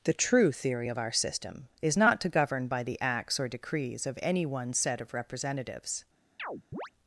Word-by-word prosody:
The 160 - +3
true 220 +1 +6
theory 125 -2 -3
of 120 - -5
our 115 -2 -3
system 130 +3 -1
is 155 -2 +2
not 215 - +7
to 185 - -1
govern 135 -6 +1
by 125 -1 -2
the 125 -1 -6
acts 125 +1 0
or 130 - -2
decrees 125 0 -5
of 135 -4 -6
any 175 0 +1
one 125 -3 -5
set 120 -1 +2
of 115 - -11
representatives. 130 +1 -5
130 Hz, 180 wpm, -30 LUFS, 120-150 Hz, -, not